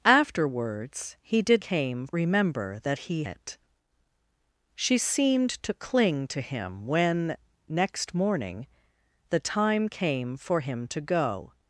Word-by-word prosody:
Afterwards 140 Hz, -, +3 dB
he 225 Hz, 0 st, +2 dB
did 230 Hz, 0 st, +5 dB
came 135 Hz, -, -2 dB
remember 170 Hz, -, +1 dB
that 140 Hz, 0 st, -2 dB
he 165 Hz, -4 st, -4 dB
it. -, -, -9 dB, 1.2 s
She 250 Hz, -1 st, +3 dB
seemed 260 Hz, -1 st, +3 dB
to 210 Hz, -, -3 dB
cling 185 Hz, -, +2 dB
to 140 Hz, -, -4 dB
him 105 Hz, -6 st, -7 dB
when, 170 Hz, +1 st, +2 dB, 0.3 s
next 180 Hz, +3 st, -1 dB
morning, 150 Hz, -, -1 dB, 0.6 s
the 170 Hz, -2 st, +1 dB
time 215 Hz, +4 st, +2 dB
came 130 Hz, -10 st, -2 dB
for 170 Hz, +4 st, 0 dB
him 125 Hz, -4 st, -6 dB
to 155 Hz, -, -5 dB
go. 145 Hz, -, -1 dB
165 Hz, 125 wpm, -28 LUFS, 125-205 Hz, 1.2 s, did